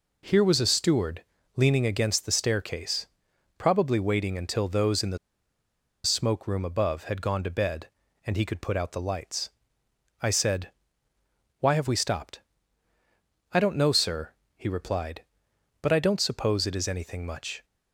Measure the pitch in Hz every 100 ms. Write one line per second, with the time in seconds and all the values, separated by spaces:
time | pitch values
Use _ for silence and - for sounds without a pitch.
0 | _ _ - 190 196 135 117 - - 139
1 | 82 85 _ _ _ - 135 135 120 101
2 | 110 - - - 123 107 - 82 85 -
3 | - _ _ _ _ _ 165 185 151 117
4 | 98 104 98 92 90 - 98 104 107 104
5 | 101 92 _ _ _ _ _ _ _ _
6 | - - 117 107 - 98 90 87 98 80
7 | - 98 101 98 90 87 98 80 - _
8 | _ _ - 101 107 90 - 98 87 90
9 | 92 92 - - - _ _ _ _ _
10 | _ _ 113 101 110 92 92 _ _ _
11 | _ _ _ _ _ _ 131 151 135 117
12 | - 92 - - _ _ _ _ _ _
13 | _ _ _ _ _ 180 202 143 147 135
14 | - 80 78 _ _ _ 107 92 - 95
15 | 80 82 _ _ _ _ _ _ 147 160
16 | 170 202 - - 113 104 101 92 92 92
17 | 85 90 87 82 - - _ _ _